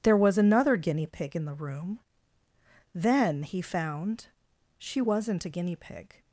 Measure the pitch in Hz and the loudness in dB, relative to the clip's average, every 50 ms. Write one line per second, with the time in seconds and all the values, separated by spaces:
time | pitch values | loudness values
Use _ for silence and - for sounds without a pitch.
0 | - 220 214 202 202 202 185 208 208 208 214 233 269 285 254 180 156 170 151 156 | 6 6 6 6 6 4 6 6 6 6 6 6 4 4 2 2 0 -2 -2 -2
1 | 156 151 - - 160 139 - 170 156 147 143 147 156 143 135 143 165 185 214 240 | -4 -6 -8 -10 -10 -8 -6 -8 -8 -8 -8 -10 -10 -10 -8 -8 -8 -10 -10 -12
2 | _ _ _ _ _ _ _ _ _ _ _ _ _ _ _ _ _ _ _ 175 | _ _ _ _ _ _ _ _ _ _ _ _ _ _ _ _ _ _ _ -2
3 | 165 233 262 277 247 175 147 143 151 - - 185 175 - - 175 160 156 147 147 | 2 2 4 4 2 2 0 -2 -6 -6 -6 -8 -6 -4 -4 -4 -4 -4 -6 -6
4 | 170 208 226 - - _ _ _ _ _ _ _ _ _ _ _ - - - 269 | -6 -6 -6 -8 -12 _ _ _ _ _ _ _ _ _ _ _ -16 -6 -4 -2
5 | 254 220 208 214 214 233 202 165 - 175 143 175 175 180 170 - - - - 87 | 0 2 0 0 0 -2 -4 -4 -4 -6 -6 -6 -6 -6 -6 -8 -12 -16 -16 -16
6 | - _ - _ _ _ | -16 _ -20 _ _ _